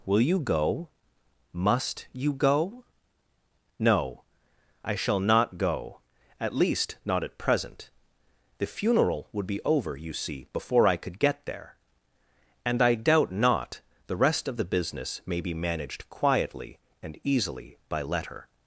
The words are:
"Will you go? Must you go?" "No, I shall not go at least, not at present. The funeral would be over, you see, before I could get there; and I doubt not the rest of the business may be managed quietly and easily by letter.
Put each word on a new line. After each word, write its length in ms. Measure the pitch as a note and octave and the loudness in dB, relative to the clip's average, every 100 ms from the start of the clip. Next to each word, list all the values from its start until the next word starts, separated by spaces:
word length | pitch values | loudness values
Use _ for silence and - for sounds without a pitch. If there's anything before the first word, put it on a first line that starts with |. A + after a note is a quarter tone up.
"Will 160 | - G#2 | 2 2
you 180 | C3 F#3 | 4 0
go? 500 | A#2 D#2+ D#2 A#2 E3+ _ _ _ _ _ _ | 2 2 2 0 -6 _ _ _ _ _ _
Must 540 | F2 F#2+ A#2+ - - - | 0 2 2 -2 -10 -12
you 200 | - C#3+ | -4 -2
go?" 520 | C#3 C#3 C#3+ F#3 B3 _ _ _ _ _ _ _ _ _ _ | 2 2 2 0 -6 _ _ _ _ _ _ _ _ _ _
"No, 440 | A2+ F#2+ C2+ - _ _ _ _ _ _ | 4 4 0 -10 _ _ _ _ _ _
I 100 | - | -6
shall 240 | G2+ - G2+ | -4 0 2
not 380 | G2+ A2+ A#2 F2 | 4 4 2 0
go 420 | F#2+ C#2+ A#1+ - _ _ _ _ | -2 -2 -6 -16 _ _ _ _
at 140 | A2+ | -4
least, 420 | B2 F#3 A#2+ - - | 0 0 0 -4 -6
not 180 | G2+ F#2 | -2 -2
at 160 | D#2 - | -2 -4
present. 520 | - A#2 A1+ G1+ - _ _ _ _ _ _ _ | 0 0 0 -14 -20 _ _ _ _ _ _ _
The 80 | G2+ | -6
funeral 600 | - G#3 A#3 G2 D2+ - | -2 2 4 2 0 -4
would 140 | G#2 F#2+ | -6 -2
be 140 | G2+ | -2
over, 340 | - D#3 F2 C#2 | 0 0 0 -6
you 160 | D#2+ | -8
see, 340 | - - C#2 - | -8 -6 -8 -6
before 340 | - - B2 G#2 | -8 2 6 6
I 100 | F2+ | 4
could 220 | - F2+ | -4 0
get 260 | C#3+ - - | 0 0 -8
there; 300 | - - - _ _ _ _ _ _ _ _ | -10 -14 -20 _ _ _ _ _ _ _ _
and 160 | A#2+ B2 | -4 2
I 140 | B2 | 4
doubt 380 | A#2+ A2 D#3+ A#2+ | 4 4 2 2
not 480 | F#2+ B2 F2+ A#1+ - _ _ - | 2 2 2 -2 -14 _ _ -6
the 100 | F#2 | 2
rest 320 | C#3 D#3+ - | 2 2 -6
of 80 | A#2+ | -4
the 100 | F#2 | 0
business 560 | F#2 E2+ C2+ B1+ - - | 0 -2 -6 -8 -10 -4
may 160 | F2 | -4
be 120 | F2 | -2
managed 560 | E2 F2 E2 C#2+ - - | -2 -2 -2 -6 -10 -14
quietly 680 | - C#3+ B2+ D2+ C2 A#1 - _ _ | -2 2 2 0 -6 -12 -16 _ _
and 180 | E2+ D2+ | -12 -6
easily 540 | C#3 C3+ F2 B1+ A#1 - _ | 0 0 0 -8 -12 -20 _
by 120 | D#2 | -6
letter. 460 | C#2+ E2+ - G#1+ - _ | -2 -4 -4 -14 -18 _